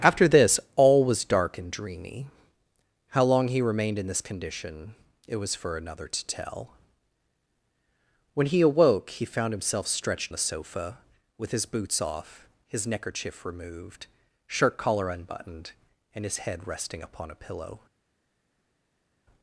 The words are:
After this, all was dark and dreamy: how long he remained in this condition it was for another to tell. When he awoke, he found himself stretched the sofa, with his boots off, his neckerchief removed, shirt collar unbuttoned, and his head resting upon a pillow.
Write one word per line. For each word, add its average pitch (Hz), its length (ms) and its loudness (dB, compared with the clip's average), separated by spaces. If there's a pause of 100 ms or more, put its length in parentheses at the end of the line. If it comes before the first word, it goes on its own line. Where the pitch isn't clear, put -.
After 180 240 6
this, 143 320 8 (180)
all 139 260 8
was 123 220 2
dark 90 340 0
and 90 120 -10
dreamy: 92 540 -10 (840)
how 135 140 4
long 127 260 4
he 131 120 0
remained 107 380 0
in 95 80 -4
this 92 140 -2
condition 85 760 -10 (320)
it 117 80 -6
was 101 180 -4
for 82 240 -6
another 80 300 -10
to - 180 -6
tell. - 460 -8 (1600)
When 143 140 0
he 170 140 2
awoke, 147 500 6
he - 220 -6
found 113 200 -2
himself 98 320 -2
stretched - 480 -4
the 82 120 -4
sofa, 85 540 -8 (400)
with 110 140 -6
his 113 140 -2
boots - 360 -4
off, 78 460 -8 (180)
his - 180 -6
neckerchief - 600 -6
removed, 87 640 -12 (400)
shirt - 280 2
collar 104 320 0
unbuttoned, 87 600 -10 (460)
and 104 80 -8
his 98 140 -4
head 92 280 -8
resting 82 380 -8
upon 82 260 -12
a 76 60 -16
pillow. 95 440 -12 (1600)